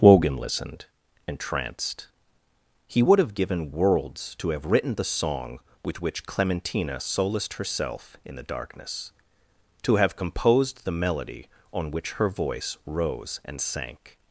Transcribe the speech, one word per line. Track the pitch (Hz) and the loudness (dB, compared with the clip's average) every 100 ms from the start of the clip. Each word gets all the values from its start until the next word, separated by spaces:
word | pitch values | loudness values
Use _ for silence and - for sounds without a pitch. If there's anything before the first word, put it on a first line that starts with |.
Wogan | 101 95 76 | 12 12 8
listened, | 65 57 - - - - _ _ _ - | -2 -6 -6 -8 -14 -18 _ _ _ -10
entranced. | 71 - 71 60 - - - - _ _ _ _ _ _ _ _ | -8 -4 -4 -4 -8 -10 -10 -18 _ _ _ _ _ _ _ _
He | 120 | 2
would | 123 196 | 6 6
have | 135 | 4
given | 101 92 90 76 | -2 -2 -2 -4
worlds | 73 98 87 67 - - - | 2 4 4 0 -12 -14 -6
to | - | -4
have | 76 - | -4 0
written | 113 - | 0 0
the | 104 | -4
song | - - 78 69 60 - _ _ | -4 -4 -4 -4 -8 -14 _ _
with | 85 - | -8 -4
which | 85 - - | -6 -6 -8
Clementina | - 95 87 - 110 78 67 | -2 0 -2 -4 -4 -4 -6
solaced | - - 98 107 - | -6 -2 -2 -4 -8
herself | - 101 - 69 55 - - | -8 -8 -6 -6 -8 -16 -20
in | - | -16
the | 65 | -14
darkness, | 58 64 60 - - - - _ _ _ _ _ _ _ | -10 -10 -10 -14 -14 -14 -14 _ _ _ _ _ _ _
to | - | 2
have | 104 95 | 4 4
composed | - 90 - 117 123 131 - | 0 -6 2 4 4 2 -4
the | - | -6
melody | 85 90 76 62 60 - _ _ | -2 -2 -2 -6 -14 -18 _ _
on | 98 78 | -6 -4
which | 78 - | -6 -8
her | - 104 | -2 -2
voice | 98 78 60 - - | 0 -4 -4 -8 -12
rose | - 78 82 62 52 - | -8 -4 -4 -4 -10 -14
and | - 71 | -12 -10
sank. | - 71 64 - - _ _ | -8 -8 -10 -14 -20 _ _